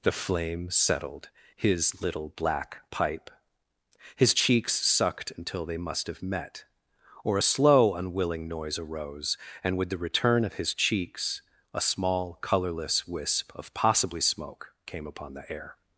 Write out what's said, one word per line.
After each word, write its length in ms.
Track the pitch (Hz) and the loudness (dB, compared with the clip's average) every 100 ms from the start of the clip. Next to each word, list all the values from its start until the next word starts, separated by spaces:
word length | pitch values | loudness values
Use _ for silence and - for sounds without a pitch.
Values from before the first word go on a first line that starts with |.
The 80 | 87 | 0
flame 600 | - - 87 82 85 90 | 0 0 0 0 -4 -2
settled 580 | - - 76 69 73 - _ - | 0 2 0 -2 -10 -16 _ -20
his 460 | _ 107 87 80 - | _ 2 2 0 0
little 280 | 90 78 78 | -4 -2 -8
black 520 | - 82 73 - - _ | -2 0 0 -4 -14 _
pipe, 400 | - 82 80 - - _ _ _ _ _ _ - | -2 -2 -2 -10 -20 _ _ _ _ _ _ -20
his 200 | - 123 | 4 6
cheeks 400 | - - 120 - | 6 4 4 4
sucked 560 | - - - 92 - - | -2 2 2 2 0 -10
until 320 | - 85 92 | -8 -6 -4
they 140 | 82 82 | -4 -4
must 280 | 85 73 - | -4 -4 -6
have 160 | 80 | -6
met, 420 | 95 95 - - - _ _ _ - - | -4 -4 -4 -16 -20 _ _ _ -20 -8
or 140 | - 98 | -2 2
a 40 | |
slow 540 | - - 147 139 110 | 2 4 8 8 6
unwilling 540 | 87 92 90 87 82 82 | 2 -4 0 0 -2 -4
noise 300 | 82 78 82 | -6 -4 -6
arose, 600 | 78 78 73 71 73 - - - | -6 -6 -8 -8 -6 -6 -10 -4
and 160 | 95 92 | -2 0
with 120 | 90 | -2
the 80 | 92 | -2
return 460 | 85 - 120 120 | -2 2 4 4
of 100 | 107 | 2
his 200 | - 85 | -2 -4
cheeks 680 | - - 104 85 - - - _ _ _ | -2 0 0 -2 -6 -8 -8 _ _ _
a 60 | - | -4
small 580 | - - 92 92 90 82 | -2 0 0 0 -2 -8
colorless 680 | - 95 90 82 76 - - | 2 2 2 -4 -2 -2 -2
wisp 440 | 85 73 - - | -6 -2 -4 -4
of 180 | - - | -14 -12
possibly 460 | - 110 110 92 85 | 2 2 4 0 0
smoke 540 | - - 76 - - _ - | -2 -2 -10 -12 -20 _ -12
came 200 | 87 76 | -10 -10
upon 280 | - 73 | -10 -12
the 160 | 69 - | -12 -10
air. 240 | 76 73 - _ | -10 -12 -18 _